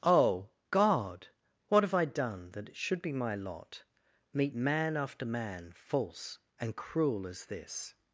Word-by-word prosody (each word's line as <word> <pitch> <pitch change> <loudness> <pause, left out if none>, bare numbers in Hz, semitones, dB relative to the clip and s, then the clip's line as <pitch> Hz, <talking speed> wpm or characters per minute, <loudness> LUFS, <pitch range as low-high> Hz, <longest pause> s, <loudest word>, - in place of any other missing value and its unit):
"Oh, 105 - +6 0.2
God! 120 - +4 0.4
what 210 0 +8
have 200 -1 -1
I 180 -3 +5
done 115 - -4
that 105 +3 -10
it - - -22
should 185 -2 -1
be 165 -5 -3
my 120 -5 -1
lot 95 -2 -9 0.5
meet 140 -2 +1
man 155 +6 +2
after 140 -2 -3
man 105 -8 -5
false - - -4 0.2
and 115 -2 -4
cruel 140 -12 0
as 90 0 -10
this! - - -7
125 Hz, 155 wpm, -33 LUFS, 100-160 Hz, 0.5 s, what